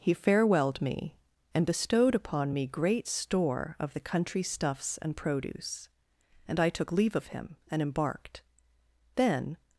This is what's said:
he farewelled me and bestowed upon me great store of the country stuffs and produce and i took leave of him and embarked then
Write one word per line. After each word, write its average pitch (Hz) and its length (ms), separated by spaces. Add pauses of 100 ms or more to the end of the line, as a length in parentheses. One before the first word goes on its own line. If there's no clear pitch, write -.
he 175 140
farewelled 196 640
me - 340 (380)
and 170 100
bestowed 233 520
upon 143 400
me 139 120
great 170 400
store 160 720
of 147 140
the - 80
country 175 420
stuffs - 600
and 156 120
produce - 760 (580)
and 165 100
i 170 120
took - 200
leave 208 240
of - 120
him - 320 (120)
and 156 120
embarked 147 580 (760)
then 160 420 (200)